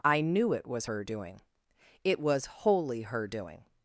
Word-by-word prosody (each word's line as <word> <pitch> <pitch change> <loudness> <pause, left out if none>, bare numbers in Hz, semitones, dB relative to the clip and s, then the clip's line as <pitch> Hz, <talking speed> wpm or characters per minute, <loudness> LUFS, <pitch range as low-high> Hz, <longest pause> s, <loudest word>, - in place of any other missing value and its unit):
I 150 +1 +6
knew 195 +9 +3
it - - -3
was 120 -3 -4
her 105 -3 -4
doing." 100 -3 -8 0.6
"It 190 -4 +3
was 145 -3 +2
wholly 155 - +1
her 110 0 -4
doing. 95 -8 -9
125 Hz, 170 wpm, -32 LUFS, 110-155 Hz, 0.6 s, I